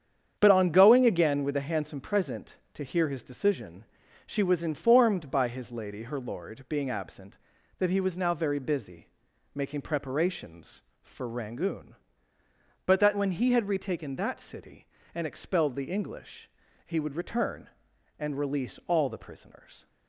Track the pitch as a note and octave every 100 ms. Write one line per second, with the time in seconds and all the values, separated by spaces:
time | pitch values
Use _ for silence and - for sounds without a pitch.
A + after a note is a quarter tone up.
0 | _ _ _ _ G3+ F#3 F#3 D#3+ G3+ B3
1 | B3+ E3+ D#3 C#3+ C#3 C#3 C3+ D#3+ D3 C#3+
2 | - - C#3+ A2+ - - _ - C3+ F3
3 | D#3 C3+ - B2 G3+ D#3 G2 F2+ - _
4 | _ - - - F#3 F3 E3 D3+ A#3 A#3+
5 | A#3 F#3+ C3+ C#3 B2 B2+ A#2 A#2 G#2+ G2+
6 | A#2 C#3+ B2 F#2+ F2 A#2 C3 D3 C3+ G#2+
7 | - - G2 - _ _ _ _ F3+ F#3+
8 | F#3 E3+ F3+ D#3+ D#3 C#3+ C3+ C#3+ G#2 E2+
9 | _ _ _ _ _ C#3+ C#3 D3 - D3
10 | C3+ C#3 F3+ - F#2 E2 D#2+ - _ _
11 | _ - B2 A#2+ G#2+ A#2+ F#3 G#2+ - -
12 | _ _ _ _ _ _ _ _ - F#3
13 | G#3 G#3 G3 F3 B3 A#3+ G3+ F#3+ - F3
14 | C#3+ C3+ G#3+ - - G#2+ - A#2 _ _
15 | _ E3+ D#3+ - - F3+ D3+ B2+ C#3 G3
16 | D3 D2+ - - - _ _ _ _ D#3+
17 | D3 C#3 F3 A#3 D3+ D2+ - _ _ _
18 | _ _ D3+ C#3 C#3+ C#3 B2 - - E3+
19 | C#3 A2 - D#2+ - - - - _ _